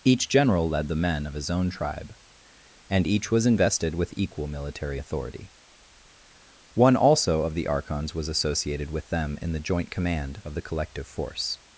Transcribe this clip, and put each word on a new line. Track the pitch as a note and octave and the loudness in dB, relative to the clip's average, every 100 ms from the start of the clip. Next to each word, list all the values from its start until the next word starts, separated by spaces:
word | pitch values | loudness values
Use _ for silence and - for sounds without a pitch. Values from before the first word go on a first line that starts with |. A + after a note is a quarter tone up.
Each | C3 B2+ - | 6 4 4
general | C3+ C#3 F2+ E2 | 4 6 4 2
led | D2+ D2+ | 0 0
the | |
men | D#2+ F2 D2+ D2 | 0 0 0 -4
of | |
his | D2 D2 | -6 -4
own | F2 F#2 | 0 -2
tribe, | F2+ D2 - - - - - - - - - - | -2 -6 -6 -12 -18 -20 -20 -20 -20 -20 -20 0
and | F#2+ | 2
each | F2+ G#2 - | 2 0 2
was | A2+ | 2
invested | A#2+ G#2+ F2+ - D#2+ | 4 4 4 2 -2
with | E2 F2 - | -2 -4 -2
equal | G2 - D2 | -4 -4 -6
military | C#2+ C#2+ - D2 C#2 | -6 -8 -6 -6 -6
authority. | - D2+ B1 - F#2+ _ _ _ - _ - _ _ _ - _ _ | -4 -6 -6 -10 -16 _ _ _ -20 _ -20 _ _ _ -20 _ _
One | - B2+ | 4 6
also | B2+ C3+ D3+ - D#2 | 6 6 4 2 2
of | D#2+ | 0
the | D#2+ - | -2 -2
Archons | C#2+ - D2 D#2 | -4 -2 -6 -4
was | E2 D2+ | -4 -4
associated | D2+ D2+ D2 D2 C#2+ D2 | -2 -2 -2 -4 -4 -4
with | D#2 - | -6 -4
them | E2+ D2+ D2 | -4 -4 -4
in | E2+ | -4
the | D#2+ | -4
joint | D#2 F2 - | -2 -4 -2
command | - F2 E2 C#2 C#2 | -2 -2 -2 -4 -8
of | E2 | -8
the | D2+ | -8
collective | - D#2 D#2 C#2+ C2+ | -6 -6 -6 -8 -10
force. | - C#2+ - - - - | -8 -8 -6 -8 -8 -12